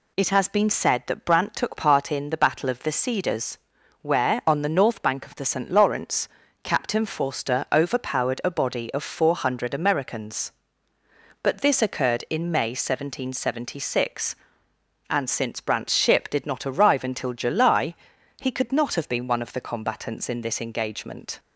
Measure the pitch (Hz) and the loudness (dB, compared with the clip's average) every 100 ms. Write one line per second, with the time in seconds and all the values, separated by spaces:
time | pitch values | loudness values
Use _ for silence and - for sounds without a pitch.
0 | _ - 190 196 190 202 208 - 156 123 | _ -2 2 2 2 2 2 2 2 2
1 | - - - 165 - - - - 151 139 | 0 -4 2 2 2 -4 -4 0 4 4
2 | - 147 147 151 139 - 131 123 156 147 | 4 -4 -2 2 0 2 -4 -2 -4 -2
3 | - 226 120 113 - - _ _ _ _ | -2 -2 -2 -2 -6 -12 _ _ _ _
4 | 143 139 127 226 - 151 147 160 214 - | 0 2 2 2 2 2 2 4 4 4
5 | 139 135 - - 139 - - 190 185 113 | -2 -2 -10 -6 -4 -4 2 4 6 4
6 | - - - _ _ _ - 175 - 214 | -4 -6 -6 _ _ _ -2 -2 0 -2
7 | 220 - 135 - - 127 - 156 170 247 | -2 -2 -4 -2 0 0 4 2 4 0
8 | - 135 127 131 180 165 127 120 117 139 | 0 0 0 0 -2 0 0 -2 -4 -6
9 | - - 160 170 131 123 120 139 185 170 | -6 2 2 2 -2 -2 -4 0 2 0
10 | 131 113 107 - - _ _ _ _ _ | -2 -8 -8 -8 -10 _ _ _ _ _
11 | _ _ _ _ 220 - 285 - 208 - | _ _ _ _ -2 2 0 2 0 2
12 | 131 120 - 160 170 165 117 127 - 131 | 0 0 -2 -4 0 0 0 -4 -4 -4
13 | 139 135 131 127 127 117 120 143 - - | -4 -6 -6 -4 -4 -4 -10 -8 -2 -2
14 | - - - - _ _ _ _ _ _ | -2 -4 -8 -8 _ _ _ _ _ _
15 | _ 151 131 - 123 - - 117 - - | _ -2 -2 -2 -4 -4 -2 -2 0 0
16 | - 190 - 143 151 131 139 135 202 143 | 4 2 2 -4 -2 -4 -4 4 4 4
17 | 131 127 127 120 123 175 247 107 139 - | 0 -2 -4 -2 -2 2 4 4 0 -6
18 | - _ _ _ 262 - 240 277 277 - | -20 _ _ _ -4 -2 0 0 0 -2
19 | - 120 123 120 120 123 - 117 110 110 | -2 -4 0 -2 0 -6 -4 -4 -4 -6
20 | - 113 - 120 113 - 117 113 110 107 | -8 -6 -4 -4 -4 -4 -4 -4 -4 -6
21 | - 110 - - _ | -10 -12 -12 -14 _